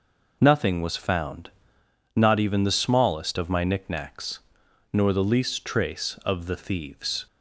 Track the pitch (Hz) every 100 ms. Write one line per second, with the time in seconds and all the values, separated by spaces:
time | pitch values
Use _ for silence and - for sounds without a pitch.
0 | _ _ _ _ 135 147 98 87 85 -
1 | - 87 73 78 - _ _ _ _ _
2 | _ - 110 107 104 101 98 - - 127
3 | 117 78 - - 85 90 90 95 - 80
4 | 73 - - - _ _ _ _ _ 104
5 | 101 98 98 123 127 - - 113 78 82
6 | - - - 92 85 87 - 92 71 -
7 | - - - _